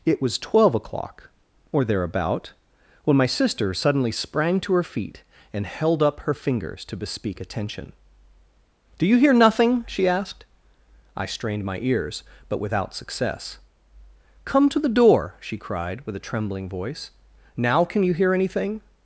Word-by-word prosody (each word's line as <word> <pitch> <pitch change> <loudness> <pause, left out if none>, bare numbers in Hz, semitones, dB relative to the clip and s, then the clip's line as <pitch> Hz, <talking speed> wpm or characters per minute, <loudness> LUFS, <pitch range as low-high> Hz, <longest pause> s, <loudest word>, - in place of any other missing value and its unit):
It 160 - +1
was 130 -4 0
twelve 220 -1 +5
o'clock - - -8 0.4
or 145 -5 +2
thereabout 95 -7 -2 0.5
when 145 - +4
my 130 -1 +5
sister 125 - 0
suddenly 135 +3 +1
sprang 155 +10 0
to 195 0 -2
her 180 -1 +4
feet 110 - -9 0.3
and 100 -1 -4
held 155 - -1
up 145 -1 +2
her 150 - -1
fingers 130 -5 -4
to - - -10
bespeak - - -7
attention. 105 -1 -9 1.0
"Do 160 - +1
you 235 +7 +6
hear 275 +2 +7
nothing?" 235 +1 +5
she 190 -1 0
asked. 185 +2 -2 0.7
I - - -5
strained 105 -3 -5
my 95 -1 -5
ears, 130 +4 -2 0.3
but - - -3
without - - -3
success. - - -6 0.8
"Come 275 +1 +4
to 310 - 0
the 295 -1 0
door," 240 0 +5
she - - -9
cried, 90 +7 -6
with 110 - -7
a 95 - -10
trembling 100 -4 -5
voice. 90 0 -8 0.4
"Now 120 +8 +3
can 200 +4 -1
you 180 -2 +2
hear 185 +2 +3
anything?" 190 +3 -1
155 Hz, 155 wpm, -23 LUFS, -, 1.0 s, hear